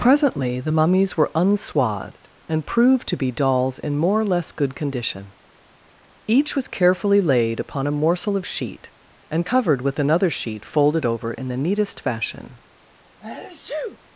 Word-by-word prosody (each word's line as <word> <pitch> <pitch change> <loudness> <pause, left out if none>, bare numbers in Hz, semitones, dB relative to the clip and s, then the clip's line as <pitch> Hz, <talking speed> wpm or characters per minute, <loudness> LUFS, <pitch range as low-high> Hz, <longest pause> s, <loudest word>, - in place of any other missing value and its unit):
Presently 240 - +3
the 155 +5 -3
mummies 180 +4 +2
were 155 - +3
unswathed, 160 - 0 0.2
and 155 -2 -2
proved 250 +2 +3
to 175 - -2
be 130 -2 -1
dolls 130 0 0
in 145 -1 -3
more 195 +8 +2
or - - -1
less 175 -4 0
good 140 -3 -2
condition. 120 -9 -4 0.9
Each 275 +7 +2
was 275 -3 -2
carefully 195 +3 +3
laid 120 -9 +2
upon 140 0 -4
a 145 0 -1
morsel 175 +6 +1
of 190 -1 -3
sheet, - - -6 0.4
and 165 +2 -1
covered 180 - +2
with 135 +2 -2
another 160 +5 +3
sheet 110 -6 -5
folded 150 -1 +2
over 115 0 -2
in 130 +2 -7
the 125 - -4
neatest 200 +9 -1
fashion. - - -5
155 Hz, 155 wpm, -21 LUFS, 130-195 Hz, 0.9 s, Presently